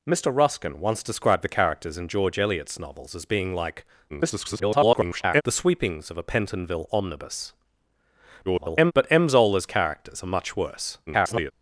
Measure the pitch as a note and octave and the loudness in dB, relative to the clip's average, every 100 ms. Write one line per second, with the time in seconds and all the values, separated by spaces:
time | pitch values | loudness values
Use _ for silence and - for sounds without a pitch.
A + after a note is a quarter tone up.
0 | - E3+ D3+ C3 D3 - E2 D2 G2+ A2+ | 0 0 0 4 2 2 -8 -2 -2 -2
1 | - - A#2 F#2 - - F2 D2+ E2+ D#2+ | -4 0 2 2 2 2 2 0 -8 -8
2 | F2 G2+ F#2+ G2+ G#2 F2 C#2 - D#2 C#2 | -4 0 0 0 -2 -2 -6 -12 -12 -14
3 | C2+ F#2+ - G#2 F#2 F2+ E2 - _ _ | -14 -14 -4 -2 -2 -4 -4 -8 _ _
4 | _ D2 E3 - - G2+ G2+ B2+ A#2 - | _ -4 -4 -4 -8 -2 0 4 4 4
5 | F2+ - F#2+ A2+ - - F3+ F3 A2 D#2 | 2 0 0 2 0 0 0 0 -2 -4
6 | - E2 - A#2+ G2+ F#2 F2 E2+ D#2+ G#2+ | -8 -10 -4 -2 -2 -4 -4 -4 -2 -2
7 | G2 D2 - - - _ _ _ _ _ | -2 -8 -10 -10 -12 _ _ _ _ _
8 | _ _ _ - - F2+ - E2 E3 C3+ | _ _ _ -8 -2 -2 0 2 4 4
9 | - D#3+ E3+ C3 G#2+ G2 - G#2+ E2 D2 | 4 4 6 6 6 4 0 0 0 -2
10 | - - F#2 F2+ - - E2 - - - | -12 -12 -4 -2 -2 -4 -4 -6 -10 -10
11 | - F2 F2 F2+ D2 _ | -2 0 2 -2 -6 _